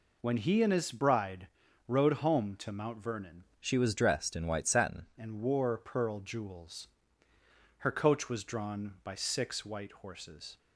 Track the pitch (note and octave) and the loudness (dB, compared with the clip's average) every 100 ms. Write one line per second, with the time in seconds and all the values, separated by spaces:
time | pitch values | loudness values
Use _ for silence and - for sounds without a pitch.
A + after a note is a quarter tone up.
0 | _ _ A#2+ A#2+ A2 G#3+ A3+ F3+ D3+ A2 | _ _ -2 0 4 4 4 2 0 2
1 | C#3 B2 G2 F#2 F2+ _ _ _ - B2+ | 4 4 2 -8 -14 _ _ _ 0 4
2 | D3 C#3+ D#3 D3+ G#2 F#2+ - G2+ A2 A2+ | 4 4 2 2 0 -6 -8 -6 -8 -6
3 | A2 A2 F#2 E2+ - _ - B2+ B2 G2+ | -6 -6 -8 -16 -20 _ 0 4 4 6
4 | A2+ D2 - E2+ E2 D#2+ - A#2+ A2+ - | 4 4 -2 -4 0 0 4 2 2 -4
5 | - - A2+ G#2+ A#2+ C#3 B2 A2+ - C3 | -16 -14 -10 -4 0 0 0 -2 -4 -2
6 | A#2 G#2 G2 A#2 G2+ F2+ E2 - - _ | -2 -2 -6 -8 -8 -10 -14 -16 -16 _
7 | _ _ _ _ _ _ _ _ C3+ - | _ _ _ _ _ _ _ _ -4 4
8 | D#3 D3 - A#2 - A#2 G#2 G#2 G#2 F#2+ | 4 4 0 -6 -4 -6 -4 -6 -8 -10
9 | - F#2+ - - A#2+ - G#2 G#2 G2+ - | -12 -6 -4 -2 -4 -6 -8 -10 -10 -14
10 | G2 F2 - D#2 - - _ | -16 -14 -16 -16 -18 -18 _